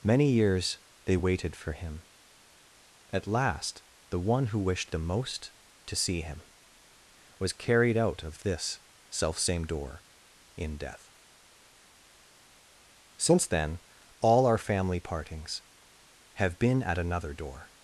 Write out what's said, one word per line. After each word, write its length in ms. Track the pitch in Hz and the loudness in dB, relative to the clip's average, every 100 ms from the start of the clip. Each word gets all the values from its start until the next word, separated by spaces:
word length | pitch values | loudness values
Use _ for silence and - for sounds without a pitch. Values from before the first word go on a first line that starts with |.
Many 280 | 107 127 147 | 4 4 6
years 480 | 120 107 92 90 - - - | 6 4 4 0 -6 -14 -8
they 120 | - | 2
waited 400 | 92 92 92 87 | 2 4 0 -2
for 180 | - - | -6 -10
him, 300 | 76 82 78 - - - - - - - - - - - | -8 -10 -12 -16 -20 -20 -20 -20 -20 -20 -20 -20 -20 -6
At 160 | 98 98 | -6 -2
last 560 | 113 135 78 - - - - - | 0 0 -2 -8 -10 -20 -20 -6
the 80 | 90 | -2
one 280 | 95 123 123 | 0 0 0
who 120 | 107 | 0
wished 320 | 92 92 - | 0 -2 -4
the 140 | 82 | -4
most 460 | 82 98 127 - - - - - - | -2 -2 -4 -10 -14 -20 -20 -20 -8
to 80 | |
see 260 | - - 85 | -4 -2 -4
him, 200 | 80 80 - - - - - - - - - - | -6 -12 -16 -20 -20 -20 -20 -20 -20 -20 -20 -4
Was 140 | 95 | -4
carried 460 | - - 117 120 110 | -4 2 4 6 4
out 260 | 110 - | 0 -2
of 200 | 80 - | -10 -6
this 360 | 104 85 - - - - - | -4 -4 -6 -10 -16 -20 -12
selfsame 560 | - 80 - - 87 | -4 -2 0 -2 -2
door 380 | 80 80 67 65 - - - - - | -2 -6 -6 -12 -20 -20 -20 -20 -20
in 220 | - 82 73 | -10 -8 -6
death. 340 | 69 - - - - - - - - - - - - - - - - - - - - - - - | -10 -12 -20 -20 -20 -20 -20 -20 -20 -20 -20 -20 -20 -20 -20 -20 -20 -20 -20 -20 -20 -20 -20 -4
Since 280 | - 175 - | 4 4 4
then 320 | 82 76 85 - - - - | 0 0 -4 -12 -20 -20 0
all 240 | 113 120 | 4 6
our 120 | 131 110 | 6 2
family 440 | - 101 95 87 | 0 0 0 -2
partings 640 | - 85 76 80 78 - - - - - - - - | -4 -8 -8 -12 -10 -12 -14 -20 -20 -20 -20 -20 -20
Have 260 | - 95 85 | -2 -2 2
been 220 | 120 131 | 2 2
at 160 | 98 87 | 0 -2
another 360 | 87 90 80 | 0 -2 -4
door. 380 | 71 73 67 - - | -10 -10 -12 -18 -20